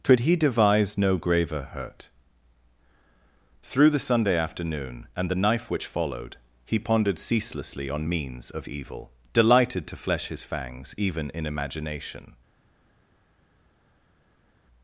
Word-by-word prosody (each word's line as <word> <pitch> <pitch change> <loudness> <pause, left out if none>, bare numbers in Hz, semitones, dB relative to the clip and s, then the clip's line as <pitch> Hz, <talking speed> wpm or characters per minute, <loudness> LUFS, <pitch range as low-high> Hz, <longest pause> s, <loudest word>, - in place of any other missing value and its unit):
Could 125 -2 +7
he 165 +8 +4
devise 105 - +4
no 95 -2 +3
graver 85 -4 0
hurt? - - -10 1.5
Through 150 +4 +5
the 145 - +1
Sunday 115 -8 +3
afternoon 80 -6 -4
and 90 -1 -2
the 95 - 0
knife 110 +5 +1
which - - -2
followed, - - -5 0.3
he 110 - 0
pondered 105 -5 +1
ceaselessly 110 -12 -1
on 75 +3 -3
means 65 -8 -4
of - - -8
evil, 70 -3 -10 0.2
delighted 120 -5 +5
to - - -6
flesh - - -2
his - - -5
fangs 65 0 -7
even 80 -8 -2
in 80 -1 -5
imagination. 75 -1 -6
90 Hz, 120 wpm, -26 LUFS, 75-115 Hz, 1.5 s, Could